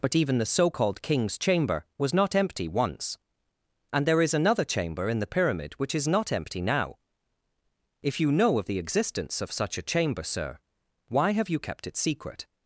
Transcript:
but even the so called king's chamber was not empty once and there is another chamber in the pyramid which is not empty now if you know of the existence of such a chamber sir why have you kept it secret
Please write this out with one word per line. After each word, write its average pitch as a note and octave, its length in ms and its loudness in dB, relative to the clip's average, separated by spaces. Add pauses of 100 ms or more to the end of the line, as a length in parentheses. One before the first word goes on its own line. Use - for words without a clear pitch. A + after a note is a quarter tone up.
but C3+ 140 -2
even C#3 240 4
the A2 60 2
so F3 240 4
called G#2+ 340 0
king's B2 360 0
chamber D#3+ 480 2 (120)
was C#3 160 0
not F#3+ 200 2
empty F#3 340 0
once F#2 500 -2 (760)
and C#3+ 120 2
there D#3+ 160 4
is D#3+ 120 2
another F3 300 2
chamber F2+ 460 -2
in A2+ 100 0
the G#2 80 -2
pyramid G#2 460 0
which - 200 -4
is D3 140 -2
not F#3+ 240 0
empty F2+ 300 -4
now G#2 360 -2 (1040)
if C#3+ 180 -4
you D3+ 120 4
know F3 260 4
of G2+ 120 -2
the G2 120 -2
existence F2+ 600 -2
of G2 100 -6
such - 260 -4
a F2 60 -8
chamber C#3+ 400 -2
sir C#2+ 360 -6 (500)
why D#3 240 2
have G#3 160 0
you D#3+ 100 -2
kept - 280 -8
it - 100 -8
secret - 500 -4 (180)